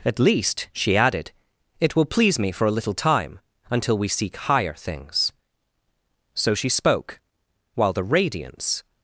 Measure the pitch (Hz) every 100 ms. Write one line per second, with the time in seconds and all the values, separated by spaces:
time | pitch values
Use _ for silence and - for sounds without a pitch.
0 | 120 110 143 190 98 - - - - 98
1 | 127 85 - _ _ _ _ _ 160 -
2 | 151 - 220 156 98 90 107 107 107 98
3 | 160 139 76 - _ _ - 120 120 107
4 | 101 - 98 - - 139 90 - - 76
5 | 69 - - _ _ _ _ _ _ _
6 | _ _ _ - - 107 131 - 165 101
7 | - - _ _ _ _ _ - 101 92
8 | 92 160 185 98 65 - - - _ _